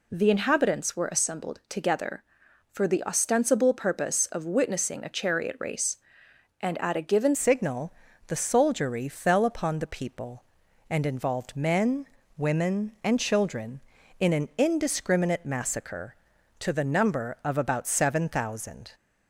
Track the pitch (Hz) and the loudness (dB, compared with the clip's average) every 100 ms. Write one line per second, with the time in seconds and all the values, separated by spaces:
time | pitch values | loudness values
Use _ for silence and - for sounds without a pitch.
0 | _ 175 208 202 220 302 247 147 - - | _ 2 4 4 4 4 4 2 -4 -4
1 | 170 - - 160 - - _ - 175 156 | -2 -2 -2 -4 -10 -12 _ -4 0 0
2 | - - _ _ _ _ _ - 196 185 | -4 -8 _ _ _ _ _ -2 0 2
3 | - - - 233 233 233 254 247 196 - | 0 -2 2 2 4 4 4 4 -2 0
4 | 147 - - 175 160 202 - 185 - - | -2 -2 -2 -4 0 0 2 0 -4 -6
5 | - - 185 165 - - - - - - | -8 -4 -2 0 -2 -6 -8 -4 -4 -6
6 | _ _ _ _ _ _ 185 165 175 165 | _ _ _ _ _ _ -4 -2 -2 -4
7 | 160 208 269 285 - 262 170 123 160 - | 2 4 4 2 2 2 0 -4 -8 -14
8 | - _ - 160 - 240 302 254 135 120 | -20 _ -8 -6 2 4 4 2 -2 -2
9 | 135 - 175 185 226 - 165 156 156 - | -6 -2 2 4 2 0 -4 -2 -6 -6
10 | 127 - 120 120 _ _ _ _ _ 156 | -8 -8 -12 -12 _ _ _ _ _ -2
11 | 143 131 139 127 - 139 160 175 226 269 | 0 -2 -2 -2 -6 -4 0 2 2 0
12 | 277 _ _ - 147 156 175 196 214 _ | -6 _ _ -4 0 2 0 0 -4 _
13 | - 247 - 208 202 120 110 135 - _ | -2 0 2 2 2 -4 -10 -14 -18 _
14 | _ - 185 156 147 - 302 320 302 - | _ 0 2 2 -2 0 2 2 -2 -4
15 | - 180 175 175 143 131 117 - - 90 | 0 2 2 -2 -2 -6 -4 -6 -8 -12
16 | 101 _ _ _ _ _ - 151 139 156 | -12 _ _ _ _ _ -2 0 0 2
17 | 220 143 117 - 151 139 135 123 - - | 2 0 -6 -6 -2 0 0 -2 -2 2
18 | 143 156 165 143 113 110 - 67 110 - | 2 2 0 -2 -4 -6 -12 -14 -18 -20
19 | _ _ | _ _